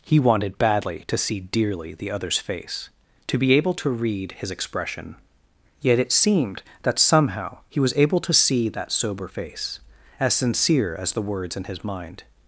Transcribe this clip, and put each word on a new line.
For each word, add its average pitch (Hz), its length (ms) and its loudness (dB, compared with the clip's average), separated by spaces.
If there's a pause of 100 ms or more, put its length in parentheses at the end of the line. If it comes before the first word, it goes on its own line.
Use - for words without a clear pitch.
He 156 160 4
wanted 107 380 2
badly 104 500 0
to 117 100 -2
see 107 220 -4
dearly 92 540 -2
the 95 180 -8
other's 92 260 -4
face, - 520 -8 (380)
to 139 100 0
be 131 160 4
able 156 220 4
to - 140 -2
read 110 440 -2
his 95 180 -8
expression. 87 640 -8 (640)
Yet 123 200 4
it 127 120 -2
seemed 147 520 2 (200)
that - 160 0
somehow 101 600 2 (100)
he - 100 -2
was 131 160 2
able 151 260 4
to 165 120 -2
see 120 360 4
that 95 220 -6
sober 98 360 -2
face, - 540 -10 (420)
as 127 140 2
sincere 117 640 2
as 92 180 -6
the 113 80 -2
words 95 340 -4
in 95 80 -6
his 92 200 -8
mind. 90 400 -8 (240)